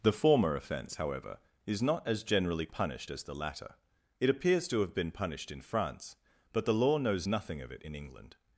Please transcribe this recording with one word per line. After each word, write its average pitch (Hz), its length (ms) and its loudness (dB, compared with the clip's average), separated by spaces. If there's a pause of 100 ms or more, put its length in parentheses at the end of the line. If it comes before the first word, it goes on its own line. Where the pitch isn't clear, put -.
The 107 100 6
former 113 420 6
offence 67 400 -6
however 67 420 -6 (300)
is 107 160 0
not 151 240 0
as 110 160 0
generally 87 420 2
punished 73 460 -4
as 69 140 -8
the 69 120 -8
latter. 76 380 -8 (480)
It 131 80 4
appears 175 380 2
to 117 120 0
have 92 140 0
been 85 180 -2
punished 80 400 -6
in 69 80 -10
France - 560 -4 (360)
but 110 140 0
the 113 80 4
law 131 240 4
knows 101 300 0
nothing 98 360 -4
of 62 100 -12
it - 120 -14
in 76 140 -12
England. 65 420 -14 (220)